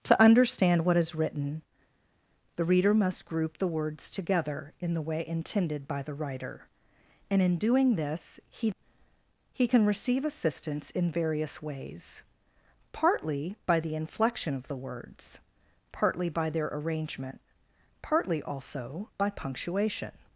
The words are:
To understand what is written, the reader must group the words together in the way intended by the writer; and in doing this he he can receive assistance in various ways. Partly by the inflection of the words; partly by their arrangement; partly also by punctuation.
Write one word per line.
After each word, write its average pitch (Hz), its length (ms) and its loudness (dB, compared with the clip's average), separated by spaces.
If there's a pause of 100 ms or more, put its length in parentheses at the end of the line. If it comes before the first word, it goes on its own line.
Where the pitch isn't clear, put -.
To - 140 6
understand 220 640 6
what 175 140 4
is 165 160 0
written, 151 480 -2 (960)
the 170 80 -2
reader 180 300 4
must 190 320 2
group 160 320 -2
the 185 100 0
words 156 420 -4
together 151 680 -2
in 170 140 -2
the 160 80 0
way 156 240 -2
intended 160 600 -2
by 143 160 -4
the 143 140 -6
writer; 131 500 -8 (640)
and 196 100 4
in 180 180 4
doing 247 360 4
this 156 460 -4 (100)
he - 240 -2 (760)
he 247 160 2
can 226 180 6
receive 247 380 0
assistance 151 680 -2
in 175 220 0
various 156 500 -2
ways. 143 600 -10 (680)
Partly 160 640 0 (120)
by 170 100 4
the 156 160 -2
inflection 156 640 -2
of 127 100 -8
the - 80 -6
words; - 680 -12 (500)
partly 180 360 0
by 160 220 -2
their 151 220 -2
arrangement; 151 680 -6 (640)
partly 233 400 0
also 139 760 -8
by 202 120 0
punctuation. 180 840 -4 (240)